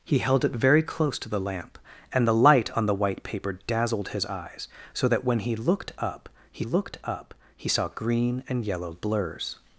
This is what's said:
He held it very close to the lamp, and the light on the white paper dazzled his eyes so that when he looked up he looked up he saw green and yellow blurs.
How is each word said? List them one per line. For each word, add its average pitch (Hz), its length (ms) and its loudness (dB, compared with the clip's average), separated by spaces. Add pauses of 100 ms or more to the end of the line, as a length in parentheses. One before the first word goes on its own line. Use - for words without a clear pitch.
He 147 140 2
held 127 260 2
it 143 100 0
very 135 280 4
close 156 380 -4
to 113 100 -10
the 107 100 -2
lamp, 95 380 -6 (340)
and 123 160 4
the 113 60 4
light 123 420 6
on 107 120 2
the 104 80 2
white 98 260 -2
paper 98 320 -4
dazzled 113 560 -2
his 101 160 -4
eyes - 420 -10 (260)
so - 140 0
that 120 180 2
when 120 140 2
he 113 160 -2
looked 131 440 -2
up 87 280 -6 (240)
he - 120 -6
looked 139 440 -2
up - 280 -6 (240)
he - 120 -6
saw 95 220 0
green 120 600 0
and 123 160 -2
yellow 87 280 -4
blurs. 104 680 -2 (200)